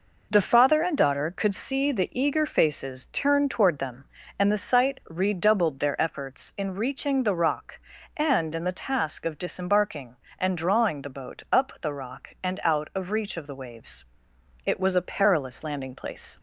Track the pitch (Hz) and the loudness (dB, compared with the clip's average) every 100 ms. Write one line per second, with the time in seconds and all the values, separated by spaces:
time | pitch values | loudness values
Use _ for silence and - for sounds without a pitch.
0 | _ _ _ 208 - 240 262 311 349 294 | _ _ _ 2 6 6 6 4 2 2
1 | 147 139 156 - 214 196 - 269 285 226 | 2 2 -2 0 0 2 0 0 0 0
2 | - - 285 302 302 - 160 143 135 127 | -2 0 0 0 0 2 2 2 -4 -4
3 | - - 277 285 285 - 190 151 131 120 | -4 -2 2 2 0 2 2 2 -6 -6
4 | - - - - 202 208 - 247 269 - | -20 -20 -20 0 2 2 2 2 2 -2
5 | - 165 202 190 208 214 165 139 147 135 | -12 -2 -2 2 2 4 2 0 -2 0
6 | 160 - 139 - - - 196 185 247 269 | -2 -4 -8 -4 -4 -2 -6 -2 -4 -2
7 | 294 269 226 170 165 120 - - - - | -2 0 0 2 0 0 -10 -20 -20 -20
8 | - - 311 208 160 165 170 180 - 262 | -18 -4 0 2 0 -2 -2 -4 -2 -2
9 | 156 - 165 151 175 - 180 208 202 151 | 0 -2 -4 -4 -6 -6 0 2 0 -6
10 | 123 - _ - 190 170 170 220 220 147 | -12 -18 _ -4 -2 0 0 2 2 -2
11 | 139 135 127 - - 220 269 - 156 143 | -8 -8 -10 -12 2 2 2 -6 -6 -4
12 | 127 131 - - 185 185 165 151 151 196 | -8 -12 -16 -8 -6 -2 0 0 -2 -6
13 | 180 214 202 - 143 135 127 117 - - | -4 -4 -4 -8 -8 -10 -10 -10 -8 -8
14 | - _ _ _ _ - - 180 185 180 | -10 _ _ _ _ -6 -4 0 2 2
15 | - - 202 170 131 - 156 143 131 127 | -2 0 2 2 0 -6 -4 -6 -6 -8
16 | - - - - | -8 -4 -4 -2